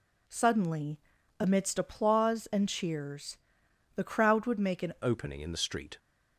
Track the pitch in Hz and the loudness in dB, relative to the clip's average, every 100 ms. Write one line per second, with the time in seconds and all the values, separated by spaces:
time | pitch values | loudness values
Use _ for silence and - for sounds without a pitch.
0 | _ _ _ - 233 220 170 156 147 151 | _ _ _ 2 4 4 0 -2 -4 -8
1 | _ _ _ _ 180 190 190 196 180 - | _ _ _ _ 2 2 2 -4 -4 0
2 | 214 220 220 226 - 202 202 - 175 156 | 2 4 2 -2 -2 0 0 -2 -4 -4
3 | 143 143 - - _ _ _ _ _ - | -8 -12 -14 -18 _ _ _ _ _ -8
4 | 185 - 220 220 240 226 196 180 170 - | -4 2 4 4 2 0 0 0 -4 -2
5 | 127 117 73 71 78 82 - 78 71 - | -2 -2 -4 -8 -6 -4 -4 -6 -10 -18
6 | _ _ _ | _ _ _